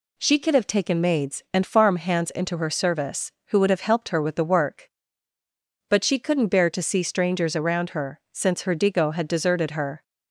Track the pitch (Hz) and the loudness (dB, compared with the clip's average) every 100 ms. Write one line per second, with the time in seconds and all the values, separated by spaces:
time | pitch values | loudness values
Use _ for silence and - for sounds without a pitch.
0 | _ _ - 285 311 285 - 214 180 170 | _ _ 0 2 4 2 2 -2 0 0
1 | 175 160 139 - _ 190 185 226 214 175 | 2 0 -2 -8 _ -2 2 4 4 2
2 | 170 170 165 - 180 165 160 - 180 156 | -2 -2 -2 -6 -6 -4 -4 -2 -2 -2
3 | 139 - - _ _ 202 190 185 - 226 | -4 -6 -10 _ _ 2 2 0 2 0
4 | - 165 151 151 160 180 143 - - _ | 0 -2 -2 -2 2 2 0 -6 -20 _
5 | _ _ _ _ _ _ _ _ _ 202 | _ _ _ _ _ _ _ _ _ 0
6 | - 269 - 294 214 190 170 185 - 185 | 2 -2 0 0 2 4 2 0 -2 -2
7 | 170 - 180 180 165 160 160 170 175 165 | -2 0 0 0 0 0 -2 -2 -2 -4
8 | 139 143 _ - 190 175 190 165 202 185 | -6 -10 _ -2 -2 0 -4 0 2 2
9 | 151 160 156 165 180 175 151 151 143 151 | 0 -2 -2 0 0 0 -2 -2 -6 -6
10 | _ _ _ | _ _ _